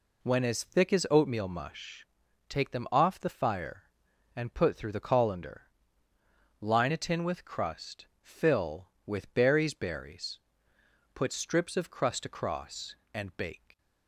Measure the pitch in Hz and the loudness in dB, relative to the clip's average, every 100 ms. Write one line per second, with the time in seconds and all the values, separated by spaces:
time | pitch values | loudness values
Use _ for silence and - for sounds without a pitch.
0 | _ _ 120 127 123 113 - - 185 190 | _ _ 0 2 2 -2 0 2 4 2
1 | - 151 135 113 95 85 73 - - - | 6 4 6 -2 -4 -6 -10 -14 -18 -18
2 | - _ _ _ _ 143 139 127 117 131 | -20 _ _ _ _ -4 -2 -4 2 4
3 | 175 - 180 - 123 98 73 - _ _ | 4 2 -8 -2 -2 0 -6 -10 _ _
4 | _ _ _ 120 117 - 165 - 113 101 | _ _ _ -10 -8 0 0 0 -6 -8
5 | - 127 113 92 80 - _ _ _ _ | 2 2 2 -2 -10 -14 _ _ _ _
6 | _ _ _ _ _ _ 107 113 127 160 | _ _ _ _ _ _ 2 2 4 0
7 | - 170 170 180 - - 90 82 - - | -2 -2 -2 -6 -8 -4 -4 -6 -16 -18
8 | - _ _ - 160 120 82 80 - _ | -20 _ _ 2 4 4 0 -6 -14 _
9 | - 101 - - 127 151 156 - 92 76 | -6 -6 -2 4 6 4 0 -4 -6 -6
10 | 67 87 - - _ _ _ _ _ _ | -10 -14 -14 -14 _ _ _ _ _ _
11 | _ - 131 - - 165 175 190 175 - | _ -4 -4 -4 0 0 0 -6 -6 -2
12 | 131 - - - 104 73 - - - - | -2 -2 -10 -6 -4 -4 -8 -14 -14 -16
13 | _ 110 98 - 90 - _ _ _ _ | _ -10 -10 -6 -8 -8 _ _ _ _